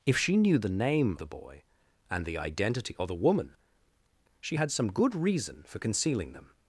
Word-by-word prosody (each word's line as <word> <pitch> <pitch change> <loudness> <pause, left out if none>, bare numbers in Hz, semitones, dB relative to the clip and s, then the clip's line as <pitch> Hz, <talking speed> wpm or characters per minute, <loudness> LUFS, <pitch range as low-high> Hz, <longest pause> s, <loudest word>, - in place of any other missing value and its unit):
If 135 -1 +4
she 180 - +3
knew 205 -7 +6
the 105 -4 -2
name 120 - +1
the - - -10
boy - - -16 0.5
and 85 -2 -3
the 85 0 -5
identity 100 +11 -2
of 90 - -3
the 90 - -5
woman, 85 - +2 0.9
she 160 - -4
had 155 -1 0
some 125 -7 0
good 250 - +2
reason 175 -2 -1
for - - -11
concealing 110 - -1
them. - - -20
120 Hz, 190 wpm, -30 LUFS, 95-155 Hz, 0.9 s, knew